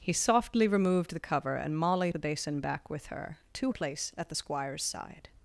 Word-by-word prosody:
He 180 - 0
softly 235 +2 +5
removed 185 -4 +3
the 165 - -5
cover, 140 -4 -1
and 155 0 -3
Molly 175 +2 +3
the 165 - -5
basin 150 -1 -2
back - - -4
with 150 - -8
her 160 -2 -10 0.2
to 265 -2 0
place 150 - -3
at 170 - -7
the 155 - -10
Squire's 140 -3 -3
side. - - -5
165 Hz, 200 wpm, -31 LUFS, 150-185 Hz, 0.2 s, softly